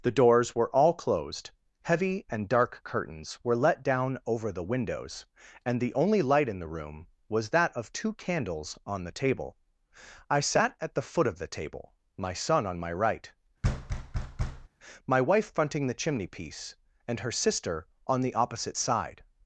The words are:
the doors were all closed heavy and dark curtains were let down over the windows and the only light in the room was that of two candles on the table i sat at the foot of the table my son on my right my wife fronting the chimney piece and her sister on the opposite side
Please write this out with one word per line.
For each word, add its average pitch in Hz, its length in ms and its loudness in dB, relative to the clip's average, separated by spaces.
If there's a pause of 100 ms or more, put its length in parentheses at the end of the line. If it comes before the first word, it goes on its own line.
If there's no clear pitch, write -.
the 120 160 4
doors 120 360 6
were 117 160 0
all 160 240 6
closed 85 560 -2 (320)
heavy 190 440 0
and 104 220 -4
dark 120 340 2
curtains 80 600 -8
were 120 120 2
let 131 280 2
down 131 420 0
over 113 260 -2
the 90 120 -6
windows 85 640 -4 (360)
and 123 160 0
the 120 140 0
only 190 300 4
light 139 260 4
in 98 80 -6
the 87 100 -8
room 76 380 -10 (240)
was 110 220 0
that 165 220 4
of 120 200 -8
two 220 200 -4
candles 92 680 -4
on 101 200 -4
the 87 80 -8
table 107 460 -2 (680)
i 143 120 2
sat 151 420 2
at 160 140 -8
the 139 100 -2
foot 165 220 2
of 95 100 -2
the 85 80 -6
table - 480 -10 (240)
my 95 160 -4
son 156 320 0
on 90 140 -4
my 85 120 -6
right 98 400 0 (1800)
my 131 140 6
wife 196 320 2
fronting 147 340 0
the 120 140 -4
chimney 127 260 -2
piece - 480 -12 (320)
and 117 140 -4
her 117 100 -4
sister 90 560 -2 (180)
on 127 140 0
the 127 140 0
opposite 117 440 -2
side 104 480 -2 (220)